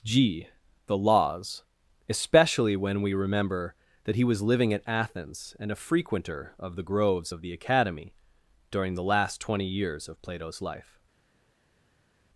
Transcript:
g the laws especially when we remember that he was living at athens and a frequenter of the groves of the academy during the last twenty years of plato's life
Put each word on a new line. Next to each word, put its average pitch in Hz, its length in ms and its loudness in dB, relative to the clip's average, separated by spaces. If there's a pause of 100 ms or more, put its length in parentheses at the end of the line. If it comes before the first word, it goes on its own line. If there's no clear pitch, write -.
g 110 440 2 (400)
the 101 100 0
laws 98 640 2 (480)
especially 123 680 4
when 98 280 0
we 98 100 0
remember 95 640 -2 (300)
that 107 100 -2
he 120 80 2
was 117 180 2
living 117 320 2
at 101 140 -2
athens 107 720 -6
and 104 120 -6
a 104 40 -4
frequenter 92 840 -4
of 92 180 -10
the 92 60 -8
groves 95 520 0
of 85 100 -10
the 87 120 -8
academy 90 600 0 (580)
during 95 240 -2
the 90 80 -4
last 101 380 0
twenty 98 260 -2
years 92 400 -4
of 80 160 -16
plato's 82 380 -10
life - 400 -10 (1300)